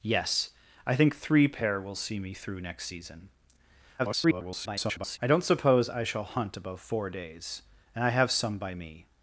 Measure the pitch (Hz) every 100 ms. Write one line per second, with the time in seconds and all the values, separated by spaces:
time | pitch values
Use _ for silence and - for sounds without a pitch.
0 | 107 104 85 - - _ _ - - 127
1 | 151 - - 151 143 - 113 98 98 98
2 | - 107 95 98 - 95 90 85 - 87
3 | 85 82 98 _ _ _ _ _ _ -
4 | 120 - 165 160 87 92 - 101 110 85
5 | - - 123 160 - 160 143 127 120 120
6 | 113 110 104 131 104 101 95 92 - 110
7 | 98 92 85 82 - - - - _ 113
8 | 120 123 127 - 113 101 95 90 82 80
9 | - _